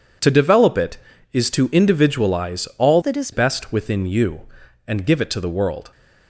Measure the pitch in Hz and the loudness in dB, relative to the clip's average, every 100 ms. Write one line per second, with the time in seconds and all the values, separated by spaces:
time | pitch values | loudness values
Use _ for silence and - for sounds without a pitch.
0 | _ _ 143 135 143 214 208 - 85 - | _ _ 2 2 4 4 4 2 -4 -8
1 | - _ _ 131 117 - 127 165 202 160 | -20 _ _ -4 -2 -2 0 2 2 4
2 | 147 135 101 90 87 90 - - 131 165 | 2 2 -2 0 -4 -8 -12 0 2 4
3 | 277 285 269 - 123 - - 110 - 101 | 0 -6 -6 -2 -2 -2 -6 -6 -2 -4
4 | 92 104 104 78 - - - _ - 104 | -2 0 -2 -4 -18 -20 -20 _ -8 -4
5 | 92 156 - 107 87 87 98 76 - _ | 0 -2 -2 -6 -6 -4 -4 -4 -14 _
6 | _ _ | _ _